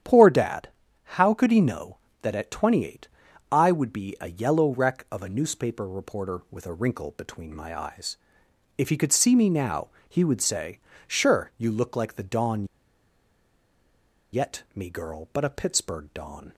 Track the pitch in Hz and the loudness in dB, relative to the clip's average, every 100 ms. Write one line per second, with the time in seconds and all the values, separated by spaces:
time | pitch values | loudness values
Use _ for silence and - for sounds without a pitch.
0 | - 240 202 131 85 80 - _ _ _ | 6 10 10 8 0 -6 -12 _ _ _
1 | - - 190 214 240 226 147 78 80 - | -12 2 2 4 4 4 4 0 -12 -18
2 | _ _ 110 104 - - 214 208 80 - | _ _ -6 -6 -8 0 2 2 -2 -12
3 | - _ _ - _ 147 175 170 123 107 | -20 _ _ -20 _ 4 4 2 -2 -4
4 | 98 - 85 87 120 160 151 127 131 127 | -10 -10 -14 -4 0 2 2 2 -2 -2
5 | - 104 95 104 151 - 120 110 98 95 | -12 -12 -6 -4 -4 -4 -6 -6 -10 -10
6 | - 104 95 90 _ 85 92 85 123 - | -10 -8 -8 -8 _ -16 -12 -4 -4 -2
7 | 73 - - - 80 78 80 80 76 - | -10 -12 -16 -14 -14 -12 -12 -10 -10 -12
8 | - - _ _ _ _ _ - 131 151 | -14 -14 _ _ _ _ _ -6 -4 -2
9 | 151 - 240 247 208 156 127 76 - _ | 0 2 4 6 4 2 -2 -4 -8 _
10 | _ - 175 113 - 95 80 - _ - | _ 0 0 2 -2 -4 -8 -14 _ -20
11 | _ - 277 135 - _ 113 110 120 123 | _ 0 2 2 -2 _ -2 -2 -2 -2
12 | 113 - 95 113 117 107 98 _ _ _ | -6 -8 -4 -2 0 -2 -6 _ _ _
13 | _ _ _ _ _ _ _ _ _ _ | _ _ _ _ _ _ _ _ _ _
14 | _ _ _ 113 - - _ 104 90 87 | _ _ _ -6 -6 -10 _ -12 -10 -10
15 | 82 78 82 143 143 - 180 - - 82 | -10 -12 -8 -4 -4 -4 -4 -4 -6 -10
16 | 76 - 73 73 - | -10 -14 -14 -16 -16